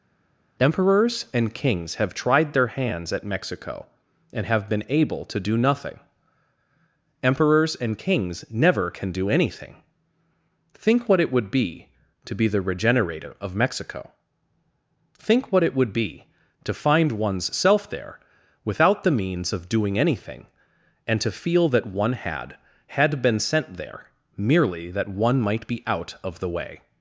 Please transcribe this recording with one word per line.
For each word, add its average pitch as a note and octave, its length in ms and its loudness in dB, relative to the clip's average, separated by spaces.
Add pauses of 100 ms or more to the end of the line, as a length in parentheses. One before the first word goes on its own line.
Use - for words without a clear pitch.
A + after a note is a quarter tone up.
(600)
Emperors G3 720 2
and A#2 220 0
kings F2 420 -2
have G#2 180 -2
tried D3 380 2
their B2+ 160 2
hands G2 440 -4
at F#2+ 100 -4
Mexico F#2 640 -8 (460)
and G#2+ 120 -2
have G#2 240 0
been G#2+ 200 0
able B2+ 360 0
to - 140 -6
do G#2 180 0
nothing. C3+ 440 0 (1200)
Emperors D3+ 540 4
and A2 220 -4
kings G2 520 -2
never A2+ 400 2
can F#2+ 220 -6
do F#2 180 -2
anything. C3 540 -2 (920)
Think A#3 360 2
what F#3 120 6
it D#3 100 2
would A#2+ 200 0
be G#2+ 380 -2 (360)
to - 100 -8
be A2 120 2
the G2+ 140 2
regenerator F2+ 800 0
of F#2 160 -8
Mexico!" - 560 -4 (1040)
"Think - 380 0
what F3+ 100 4
it D#3+ 120 0
would B2 180 2
be G#2+ 340 -4 (380)
to G#2 80 -2
find D3+ 400 2
one's G2+ 420 -2
self G3 340 2
there - 300 -12 (460)
without E3 380 2
the F3+ 80 2
means F#2+ 420 -2
of F2+ 160 -6
doing G#2 300 0
anything, B2 480 -2 (600)
and A2+ 140 0
to A2 100 -2
feel E3+ 380 2
that A#2+ 180 2
one G#2 260 -2
had C#2+ 440 -8 (320)
had C#3+ 340 -2
been A2+ 160 2
sent D3 380 -4
there - 340 -14 (260)
merely G2+ 540 0
that G2 180 -2
one A2+ 320 2
might G#2+ 260 0
be A#2 200 -6
out - 360 -4
of F2+ 160 -8
the F#2 100 -4
way." E2+ 320 -8 (200)